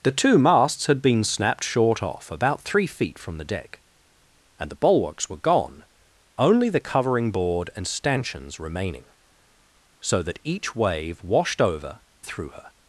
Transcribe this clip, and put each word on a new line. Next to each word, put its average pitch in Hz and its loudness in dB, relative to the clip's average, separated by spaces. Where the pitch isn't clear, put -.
The - 2
two 262 6
masts 143 4
had 139 2
been 120 4
snapped - -2
short 113 2
off - -8
about 131 -2
three 202 0
feet - -6
from 85 -10
the 78 -8
deck, - -8
and 76 -8
the - -12
bulwarks 135 0
were 85 -8
gone, 123 -2
only 226 4
the 170 0
covering 123 0
board 87 -2
and 95 -8
stanchions 123 -4
remaining, 80 -6
so 92 0
that 85 -6
each 175 -6
wave 85 -2
washed 127 0
over 78 -2
through - -10
her. - -20